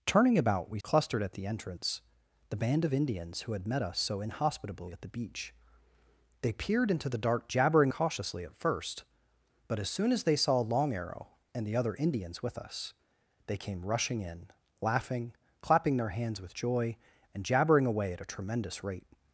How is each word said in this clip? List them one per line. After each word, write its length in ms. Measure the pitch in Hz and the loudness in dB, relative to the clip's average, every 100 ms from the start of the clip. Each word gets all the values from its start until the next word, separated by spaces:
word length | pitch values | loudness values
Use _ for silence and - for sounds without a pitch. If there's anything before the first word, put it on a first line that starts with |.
Turning 320 | - 196 254 220 | 4 4 6 6
about 320 | 113 95 - | 4 0 -2
we 100 | 107 | -8
clustered 400 | - - - 117 | 2 2 2 -2
at 100 | 98 | -2
the 140 | - 95 | -4 -6
entrance, 540 | 110 - 90 - - _ _ _ _ _ | -6 -8 -8 -6 -8 _ _ _ _ _
the 80 | 117 | -2
band 280 | 117 147 | 2 2
of 80 | 165 | 2
Indians 500 | 135 147 92 85 87 | 0 0 -2 -6 -8
who 100 | - | -6
had 140 | 104 98 | -4 -2
met 140 | 131 | -2
us 180 | 95 - | -2 -2
so 220 | - 101 | -2 -2
inhospitably 720 | 107 - 151 - - 92 87 | -4 -2 -2 -2 -10 -8 -10
at 80 | 85 | -10
the 80 | 98 | -10
beach. 440 | 117 113 - - _ - _ _ _ _ _ _ _ | -8 -8 -8 -12 _ -20 _ _ _ _ _ _ _
They 120 | 120 | -2
peered 380 | 107 - 226 233 | -2 0 2 4
into 180 | 170 139 | 2 0
the 80 | 123 | 0
dark 320 | 113 117 - | 2 2 2
jabbering 420 | 127 139 156 135 | 4 6 8 6
cautiously 560 | - 160 - 104 92 | 4 -2 0 -6 -6
at 120 | 82 - | -10 -2
first. 480 | 165 92 - - - _ _ _ _ _ _ | -2 -2 -6 -12 -16 _ _ _ _ _ _
But 120 | 107 | -4
as 100 | - | -2
soon 240 | - 220 | 0 0
as 120 | 247 | 2
they 120 | - 151 | 2 2
saw 240 | - 127 | 4 2
Long 320 | 113 117 147 | 2 2 2
Arrow 360 | 98 85 - - _ _ | -2 -6 -10 -14 _ _
and 120 | 123 104 | -6 -2
the 100 | 113 | 0
other 180 | 113 | 0
Indians 480 | - 160 131 85 85 | 0 0 0 -4 -6
with 160 | 120 - | -6 -6
us, 340 | - - - _ _ _ _ _ - | -10 -10 -12 _ _ _ _ _ -6
they 100 | 101 | -6
came 300 | - 92 92 | -4 -6 -2
rushing 340 | 113 - 120 | -2 -2 -4
in, 280 | 90 85 87 _ _ _ | -6 -10 -16 _ _ _
laughing, 540 | 110 120 - 123 120 - _ _ | 0 0 -2 -8 -8 -14 _ _
clapping 340 | - 160 160 131 | 2 4 4 0
their 140 | 110 | 0
hands 300 | 95 117 104 | -2 -4 -4
with 120 | 90 | -8
joy 440 | - 120 123 117 113 _ _ _ | -4 -2 0 -2 -6 _ _ _
and 120 | 101 | -10
jabbering 420 | 92 127 156 151 131 | 0 2 6 6 6
away 260 | 104 101 | 0 -2
at 80 | 87 | -4
a 60 | - | -10
tremendous 560 | - 98 117 92 - | -8 -4 -4 -4 -6
rate. 240 | 98 92 _ _ _ | -6 -8 _ _ _